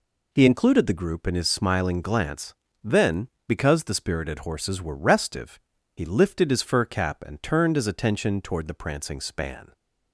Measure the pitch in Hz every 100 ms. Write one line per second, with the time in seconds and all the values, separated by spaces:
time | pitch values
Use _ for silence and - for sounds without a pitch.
0 | _ _ _ - 131 123 240 262 104 87
1 | 85 82 95 87 82 - 98 92 92 87
2 | 87 113 76 76 - _ _ _ 107 170
3 | 156 82 120 _ - 113 139 160 - 101
4 | - 82 80 73 - 78 - 92 82 71
5 | 95 214 - - 58 - _ _ _ -
6 | 80 107 196 - 165 123 - 127 113 -
7 | 82 - - 76 - 160 165 151 104 -
8 | 113 104 110 98 - 85 80 82 85 73
9 | - 69 - - 69 64 - _ _ _
10 | _